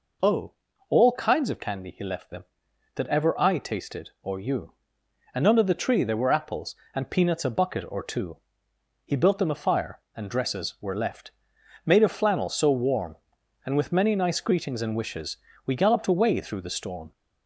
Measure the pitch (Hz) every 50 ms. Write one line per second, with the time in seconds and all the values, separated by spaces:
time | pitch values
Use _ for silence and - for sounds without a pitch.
0 | _ _ _ _ - 208 190 113 - - _ _ _ _ _ _ _ _ - 165
1 | 226 247 240 - - 220 247 320 294 185 117 - - 113 101 95 92 92 - -
2 | 101 95 92 87 - _ - 87 - _ _ _ _ _ _ _ _ _ _ -
3 | 131 - 151 151 151 165 - - 147 190 190 139 - - 113 95 - - - 87
4 | 78 - _ _ _ 101 95 95 98 120 139 110 82 - _ _ _ _ _ _
5 | _ _ _ _ _ _ - 127 143 196 233 233 208 185 170 - - - 254 202
6 | 127 104 113 110 127 131 143 151 - - - 78 82 - - _ _ _ _ 135
7 | 135 - - 185 175 175 170 - - 127 113 180 185 180 - 98 - - 101 98
8 | - - - 127 101 85 82 _ _ _ _ _ _ _ _ _ _ _ _ _
9 | _ - 147 127 151 190 196 196 202 160 147 - - - 170 113 82 - - _
10 | _ _ _ 113 104 101 113 127 120 - - 98 87 - - _ 104 98 98 101
11 | 113 98 - - - - _ _ _ _ _ _ _ _ - - _ 160 170 214
12 | 220 190 - - 214 208 196 143 95 90 - - 156 147 135 123 120 135 135 110
13 | 90 80 76 _ _ _ _ _ _ _ _ _ _ 131 139 147 143 - 165 180
14 | 202 220 214 190 180 175 156 - - - 185 165 - 147 131 110 117 110 110 110
15 | 110 - - 82 78 - - _ _ _ _ _ _ - 131 127 180 214 226 208
16 | - - 180 170 220 233 151 98 - - 110 95 90 90 - - - 98 90 85
17 | 82 78 _ _ _ _ _ _ _